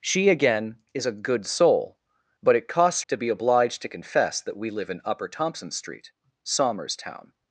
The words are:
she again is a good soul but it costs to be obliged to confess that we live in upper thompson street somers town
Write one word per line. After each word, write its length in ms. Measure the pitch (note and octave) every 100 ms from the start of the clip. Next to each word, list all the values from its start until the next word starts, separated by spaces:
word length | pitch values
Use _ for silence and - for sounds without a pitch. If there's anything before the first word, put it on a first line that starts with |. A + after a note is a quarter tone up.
she 280 | - F#3+ G3
again 480 | E3 C3+ A2 A2 A#2 _
is 100 | C3+
a 60 | A#2+
good 340 | G#2 G#2 A#2+
soul 540 | F#2+ - E3+ F#2 F2 _ _ _ _ _
but 140 | C3+
it 120 | A#2 -
costs 360 | E3+ F3 - -
to 100 | A#2+
be 120 | A#2
obliged 520 | G2 A#2+ B2 B2 -
to 80 | -
confess 520 | F#2 - D3+ F#2+ -
that 160 | - G2
we 120 | A2
live 220 | G#2 F2+
in 100 | F2
upper 240 | - G#2 F#2
thompson 420 | - D#3+ D#3 F2+
street 400 | - - - - _ _ _
somers 540 | - - C3 G#2 D2 -
town 340 | - G#1 - _ _